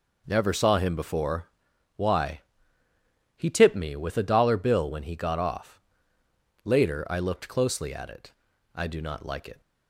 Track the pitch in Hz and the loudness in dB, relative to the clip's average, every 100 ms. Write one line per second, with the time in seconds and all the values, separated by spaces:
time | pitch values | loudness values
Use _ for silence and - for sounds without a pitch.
0 | _ _ - 104 101 90 113 101 92 80 | _ _ -2 0 2 2 4 4 2 -2
1 | 80 82 73 82 - _ _ _ _ - | -4 -2 -2 -4 -6 _ _ _ _ -4
2 | 104 92 73 78 _ _ _ _ _ _ | 0 2 0 -8 _ _ _ _ _ _
3 | _ _ _ _ 165 - 220 98 78 71 | _ _ _ _ -6 6 6 6 -6 -6
4 | 85 113 110 110 120 110 123 107 76 76 | -4 -4 2 4 4 2 2 2 0 -6
5 | 78 85 85 80 87 - - - _ _ | -8 -6 -2 -2 -2 -4 -12 -20 _ _
6 | _ _ _ _ _ _ - 131 101 73 | _ _ _ _ _ _ 0 2 2 -2
7 | - 90 90 92 - - 127 - 73 69 | -4 -2 -2 -4 -6 -2 -2 -2 -8 -8
8 | - - - _ _ _ _ - 85 80 | -12 -14 -20 _ _ _ _ -6 -6 -4
9 | 78 71 - 69 - - _ _ | -8 -8 -8 -10 -10 -20 _ _